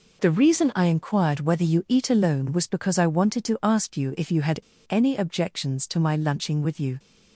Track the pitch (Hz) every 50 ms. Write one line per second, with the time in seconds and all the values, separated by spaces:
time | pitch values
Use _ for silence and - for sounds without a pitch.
0 | _ _ _ _ - 175 156 190 277 320 330 - 339 262 - 190 180 175 165 160
1 | - - 214 202 180 156 147 147 147 156 170 165 175 160 160 170 - - 247 254
2 | - - 247 214 190 170 147 135 135 131 151 180 - - - 165 - 196 175 185
3 | 175 165 151 175 196 214 - 240 - - 220 - - 208 220 214 - - - 160
4 | 139 131 135 - 160 - 175 160 143 160 156 - _ _ _ _ _ _ 185 214
5 | 240 269 269 208 190 165 - - 170 - _ - - 139 135 135 - - - 170
6 | 160 156 156 156 151 151 143 - - - 147 151 147 160 156 - 147 131 127 131
7 | _ _ _ _ _ _ _